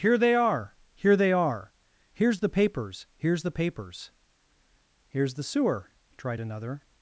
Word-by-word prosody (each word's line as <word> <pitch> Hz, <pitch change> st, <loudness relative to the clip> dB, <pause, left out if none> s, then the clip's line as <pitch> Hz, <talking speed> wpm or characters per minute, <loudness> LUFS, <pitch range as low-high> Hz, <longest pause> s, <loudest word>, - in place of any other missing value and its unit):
Here 230 Hz, +4 st, +5 dB
they 240 Hz, 0 st, +5 dB
are! 240 Hz, -2 st, +2 dB, 0.2 s
Here 200 Hz, +1 st, +6 dB
they 200 Hz, -1 st, +4 dB
are! 150 Hz, -, 0 dB, 0.4 s
Here's 220 Hz, -1 st, +2 dB
the 205 Hz, -, +1 dB
papers, 130 Hz, -, -1 dB
here's 165 Hz, +1 st, 0 dB
the 180 Hz, -, -3 dB
papers!' 110 Hz, -, -6 dB, 1.0 s
'Here's 135 Hz, -1 st, -1 dB
the 145 Hz, +1 st, -7 dB
Sewer!' 280 Hz, -, -1 dB, 0.2 s
tried 120 Hz, -3 st, -6 dB
another. 115 Hz, +5 st, -9 dB
170 Hz, 145 wpm, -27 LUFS, 125-205 Hz, 1.0 s, Here